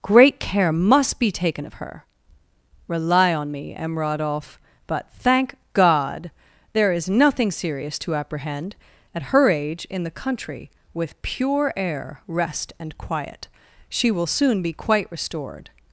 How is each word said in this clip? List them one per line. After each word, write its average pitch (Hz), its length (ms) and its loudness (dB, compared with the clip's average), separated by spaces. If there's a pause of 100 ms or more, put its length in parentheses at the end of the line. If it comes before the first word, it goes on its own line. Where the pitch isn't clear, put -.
Great 247 380 6
care 185 320 0
must 208 480 2
be 226 120 0
taken 160 340 -4
of - 100 -16
her." - 320 -12 (840)
"Rely 170 460 4
on 147 180 -2
me, 147 240 -10
M. 160 240 -4
Rodolph; 151 600 -4 (280)
but, 151 200 -4 (100)
thank 254 380 2 (180)
God! 160 580 2 (420)
there 208 200 2
is 175 160 -2
nothing 240 420 4
serious 147 480 -6
to 165 160 -2
apprehend. 147 600 -6 (380)
At 156 100 -6
her 269 260 4
age, 156 400 -2
in 185 140 -4
the 160 80 -4
country, - 600 -8 (220)
with 165 280 -6
pure 277 540 -2
air, 147 520 -6
rest, 170 520 -4
and 156 180 -10
quiet, - 500 -8 (420)
she - 220 0
will 175 160 0
soon 247 340 2
be 170 120 -4
quite - 380 -2
restored." 135 600 -10 (220)